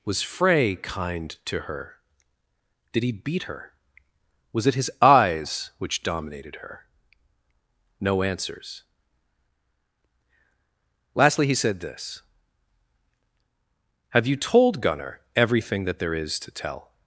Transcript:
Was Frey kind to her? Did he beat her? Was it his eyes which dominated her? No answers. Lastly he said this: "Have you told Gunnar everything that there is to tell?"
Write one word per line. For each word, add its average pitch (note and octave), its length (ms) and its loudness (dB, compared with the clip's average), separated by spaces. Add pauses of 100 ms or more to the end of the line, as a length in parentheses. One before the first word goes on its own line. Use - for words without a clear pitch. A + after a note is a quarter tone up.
Was G2+ 180 -2
Frey D3+ 540 2
kind F2 600 -6 (100)
to E2+ 160 -6
her? C#2+ 340 -10 (960)
Did A#2 100 0
he B2 80 -2
beat C#3+ 320 -6
her? - 300 -12 (800)
Was A2 120 0
it C3 100 4
his B2+ 160 -2 (100)
eyes G#2 760 4
which - 260 -6
dominated D2+ 540 -6
her? - 280 -18 (1120)
No G2 240 2
answers. - 600 -6 (2250)
Lastly D3 320 4
he C3+ 80 2
said G#2 260 -2
this: - 400 -14 (1900)
"Have A#2 140 4
you C#3 120 0
told A#3 440 4
Gunnar D2 420 -4 (140)
everything A2 500 2
that F2+ 140 -4
there E2+ 140 -2
is D#2 260 -6
to - 120 -14
tell?" - 400 -12 (140)